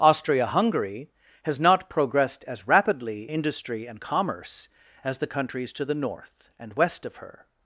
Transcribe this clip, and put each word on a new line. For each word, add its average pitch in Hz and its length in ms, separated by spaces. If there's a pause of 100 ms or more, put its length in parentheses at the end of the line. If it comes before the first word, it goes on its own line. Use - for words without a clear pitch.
Austria 147 460
Hungary 131 640 (340)
has 143 160
not 180 280
progressed 135 600
as 123 200
rapidly 123 640
industry 123 600
and 113 140
commerce 151 720 (340)
as 135 160
the 151 80
countries 127 460
to 143 120
the 139 100
north - 640
and 110 180
west 165 300
of 123 120
her. - 300 (200)